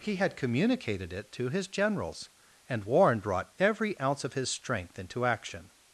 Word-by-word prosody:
He 210 -2 -2
had 190 -2 +1
communicated 120 - 0
it 105 +3 -9
to 125 0 -3
his 195 +6 -2
generals, 200 +1 -1 0.4
and 110 -5 -4
Warren 120 - +6
brought 95 -1 -3
every 210 -1 +2
ounce 140 +1 0
of 140 - -4
his 130 -1 -2
strength 100 -9 -3
into 100 +6 -4
action. 120 -3 -2
135 Hz, 170 wpm, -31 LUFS, -, 0.4 s, Warren